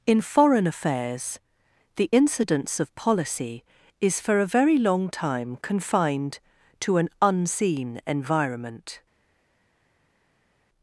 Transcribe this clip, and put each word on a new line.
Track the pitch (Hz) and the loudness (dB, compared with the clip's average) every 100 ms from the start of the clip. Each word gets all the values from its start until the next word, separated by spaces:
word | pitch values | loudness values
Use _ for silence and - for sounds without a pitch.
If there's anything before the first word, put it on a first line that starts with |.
| - | 4
In | 220 | 2
foreign | - - 294 247 | 2 4 6 4
affairs | 180 - 165 131 120 123 - - _ _ _ _ _ - | 2 -2 -2 -2 -2 -6 -8 -12 _ _ _ _ _ -4
the | 196 | 2
incidence | 247 285 - 220 151 - - | 4 4 2 0 0 -2 -4
of | 151 - | -6 -2
policy | 233 208 143 - 120 117 _ _ _ _ | 0 0 -2 -6 -8 -10 _ _ _ _
is | 196 - | -2 0
for | - 208 | 0 0
a | 196 | 2
very | 240 285 302 | 2 4 4
long | 214 185 185 | 2 2 -2
time | - 156 127 120 123 | -4 -4 -4 -6 -10
confined | - 208 - 202 160 139 143 - _ _ _ _ | -4 -4 0 0 2 0 -4 -8 _ _ _ _
to | - 175 | 0 0
an | 170 _ | 0 _
unseen | 202 185 175 - 202 143 123 117 - | 2 2 -2 -2 -2 -2 -6 -8 -4
environment. | 143 131 160 139 120 120 117 - - _ _ _ _ _ _ _ _ _ _ _ _ _ _ _ _ _ _ | -4 0 0 0 -4 -10 -14 -16 -20 _ _ _ _ _ _ _ _ _ _ _ _ _ _ _ _ _ _